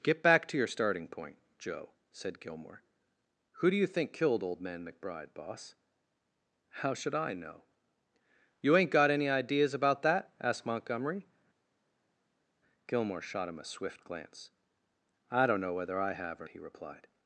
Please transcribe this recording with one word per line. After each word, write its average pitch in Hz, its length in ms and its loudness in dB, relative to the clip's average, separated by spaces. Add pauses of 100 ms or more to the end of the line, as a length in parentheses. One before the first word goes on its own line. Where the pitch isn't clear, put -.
"Get 156 200 2
back 165 240 8
to 160 100 -2
your 120 100 2
starting 92 400 0
point, 76 300 -12 (220)
Joe!" 80 320 -8 (200)
said - 280 -8
Gilmore. 80 420 -12 (760)
"Who 170 120 4
do 196 80 2
you 202 80 4
think 180 280 -4
killed 131 280 2
old 90 180 -4
man 87 240 -8
McBride, 82 520 -10
boss?" 82 400 -12 (1040)
"How 135 140 0
should - 180 -4
I 147 220 -2
know?" 82 300 -12 (960)
"You 143 140 6
ain't 175 220 4
got 147 140 8
any 143 180 2
ideas 139 460 2
about 139 260 2
that?" 160 400 2
asked 120 240 0
Montgomery. 123 600 -4 (1600)
Gilmore 104 320 0
shot 90 300 -6
him 80 100 -10
a - 60 -14
swift - 400 -8
glance. - 460 -12 (800)
"I 127 160 4
don't 107 140 4
know 92 140 -2
whether 90 260 -2
I 98 140 0
have 85 260 -8
or," 80 80 -12
he - 100 -18
replied. 80 480 -14 (200)